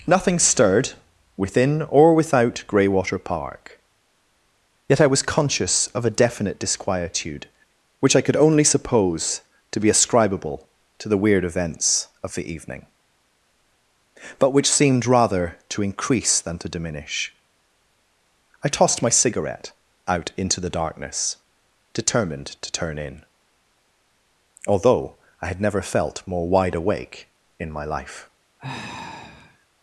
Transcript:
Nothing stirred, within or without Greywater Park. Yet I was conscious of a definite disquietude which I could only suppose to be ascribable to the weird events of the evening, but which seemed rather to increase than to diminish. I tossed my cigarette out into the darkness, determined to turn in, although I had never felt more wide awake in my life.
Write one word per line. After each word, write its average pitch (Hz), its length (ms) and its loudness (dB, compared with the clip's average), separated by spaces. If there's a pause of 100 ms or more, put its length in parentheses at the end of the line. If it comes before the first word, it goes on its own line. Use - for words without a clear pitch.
Nothing 165 320 4
stirred, 110 540 4 (440)
within 131 460 0
or 160 320 6
without 131 520 2
Greywater 98 560 0
Park. - 560 -10 (1080)
Yet - 100 4
I 160 60 8
was 135 160 2
conscious - 680 -2
of 120 180 -6
a 113 60 2
definite 107 480 0
disquietude 87 880 -6 (540)
which 135 160 2
I 135 60 6
could 131 140 0
only 151 280 4
suppose 92 760 0 (280)
to - 100 -4
be 107 100 4
ascribable 95 760 2 (300)
to - 120 -12
the 104 100 2
weird 98 260 4
events 87 640 -4 (160)
of 95 100 -12
the - 180 -8
evening, 76 360 -14 (1500)
but 139 100 4
which 139 220 2
seemed 127 340 2
rather 101 520 2 (120)
to - 140 -4
increase - 580 -2
than 85 180 -8
to 85 100 -10
diminish. 82 680 -8 (1300)
I 147 60 0
tossed - 340 2
my 120 60 0
cigarette 92 640 -2 (360)
out 87 280 -2
into 95 240 -2
the 90 100 -6
darkness, 80 680 -6 (560)
determined 82 540 -2 (160)
to - 80 -12
turn 80 260 -8
in, 73 240 -12 (1500)
although 98 500 2 (220)
I 90 60 -12
had 90 160 -8
never 101 220 -2
felt - 420 -4
more 87 220 -6
wide 92 260 2
awake 82 540 -6 (300)
in 82 120 -8
my 76 140 -10
life. 76 440 -10 (1500)